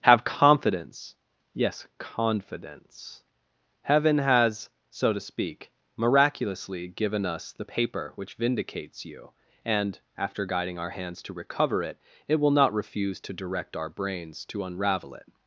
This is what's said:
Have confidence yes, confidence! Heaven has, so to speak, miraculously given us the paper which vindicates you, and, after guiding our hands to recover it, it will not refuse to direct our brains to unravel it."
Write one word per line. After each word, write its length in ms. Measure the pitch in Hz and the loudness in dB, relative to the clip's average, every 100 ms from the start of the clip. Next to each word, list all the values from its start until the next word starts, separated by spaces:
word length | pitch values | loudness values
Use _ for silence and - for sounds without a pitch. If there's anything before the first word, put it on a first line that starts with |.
Have 220 | - 117 | 10 8
confidence 920 | - - 143 147 110 92 67 - - _ _ _ _ | 6 6 6 8 4 -2 -6 -14 -18 _ _ _ _
yes, 340 | - 113 - - _ | -2 -2 -2 -18 _
confidence! 1300 | - - 113 107 - 87 78 73 _ - - - _ _ _ _ _ _ | -10 -2 0 0 -4 -12 -12 -16 _ -20 -18 -20 _ _ _ _ _ _
Heaven 340 | - 151 156 147 | 2 4 4 4
has, 500 | 139 127 117 107 - _ _ | 4 6 4 0 -14 _ _
so 240 | - 123 | 0 0
to 60 | 101 | 0
speak, 520 | - - 90 76 - _ _ - | -4 -6 -6 -6 -18 _ _ -2
miraculously 920 | 117 139 143 - 107 92 - 92 87 | 4 6 4 2 -4 -4 -6 -6 -6
given 380 | 90 107 104 | -2 -2 0
us 260 | 95 82 - | -2 -4 -10
the 140 | - | -12
paper 500 | - - 120 92 76 - | -8 -2 -2 -4 -8 -10
which 200 | 95 - | -12 -4
vindicates 680 | 120 120 95 85 76 - | -2 -2 -4 -8 -10 -14
you, 280 | 82 67 60 _ _ _ 117 | -14 -14 -18 _ _ _ -2
and, 340 | 107 101 92 _ - | 0 -2 -6 _ -8
after 300 | 98 - | -6 -4
guiding 340 | 95 90 90 87 | -4 -2 -4 -6
our 120 | 85 | -6
hands 320 | - 90 87 | -6 -8 -10
to 80 | - | -12
recover 500 | 87 85 - 151 101 | -12 -10 -2 0 0
it, 160 | 82 - _ _ - | -2 -8 _ _ -2
it 80 | 151 | 2
will 140 | 147 | 4
not 240 | 143 139 | 4 4
refuse 460 | 107 - 104 98 90 | 2 -4 -2 -2 -4
to 100 | - | -10
direct 440 | 92 92 92 87 82 | -8 -4 -6 -6 -6
our 140 | 80 | -6
brains 540 | 80 98 92 82 78 - | -4 -4 -4 -8 -14 -8
to 180 | 104 | -6
unravel 500 | 92 90 101 95 69 | -6 -2 0 0 -4
it." 180 | 64 - _ | -16 -18 _